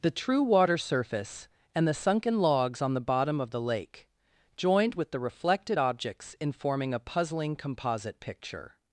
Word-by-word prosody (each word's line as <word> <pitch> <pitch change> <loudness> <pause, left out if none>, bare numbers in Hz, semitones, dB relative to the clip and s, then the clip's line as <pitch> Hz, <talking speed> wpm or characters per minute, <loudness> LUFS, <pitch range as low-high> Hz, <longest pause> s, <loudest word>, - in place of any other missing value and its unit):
The 165 -1 +3
true 260 - +1
water 185 -9 +6
surface 115 -9 -3 0.3
and 165 0 +4
the 155 - +3
sunken 220 +7 +1
logs 130 -7 +3
on 135 -1 +1
the 125 -2 -4
bottom 135 +3 +2
of 130 -4 -4
the 120 - -4
lake 115 -3 -5 0.5
joined 200 +6 +3
with 160 - -4
the 135 - -4
reflected 185 - 0
objects 125 -2 -2
in 150 -2 -2
forming 135 -2 -2
a 120 - -2
puzzling 160 0 -2
composite 125 -6 -5
picture. - - -12
145 Hz, 170 wpm, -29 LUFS, 125-180 Hz, 0.5 s, water